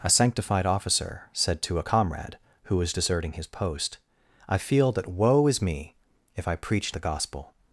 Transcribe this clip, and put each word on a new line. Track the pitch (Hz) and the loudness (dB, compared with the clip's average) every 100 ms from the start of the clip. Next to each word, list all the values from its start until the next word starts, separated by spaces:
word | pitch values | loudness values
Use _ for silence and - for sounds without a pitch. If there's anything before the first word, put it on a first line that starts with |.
A | 98 | 4
sanctified | - 123 117 - 98 | 4 4 2 0 2
Officer | 92 98 - - - - - | 2 0 0 -2 -2 -10 -12
said | - - 82 | -4 -2 -2
to | - 85 | -2 -4
a | |
comrade | - 113 95 76 - - _ _ | 2 2 2 -2 -10 -16 _ _
who | - 92 | -2 0
was | 87 | 0
deserting | - - 87 80 | -2 -2 -2 -2
his | 82 80 | -8 -12
post,' | - 95 71 - - _ _ _ _ - | -4 -4 -4 -8 -8 _ _ _ _ -2
I | 95 | -2
feel | - 135 131 | 2 4 4
that | 98 92 | 0 -6
woe | 90 110 139 147 | 2 4 6 4
is | 131 | 2
me | 95 73 69 _ _ _ _ - | -2 -2 -8 _ _ _ _ -8
if | - | -4
I | 82 | -6
preach | - 104 - | -2 -2 -2
the | - | -6
Gospel. | 85 76 - 71 - _ _ | -4 -4 -6 -8 -14 _ _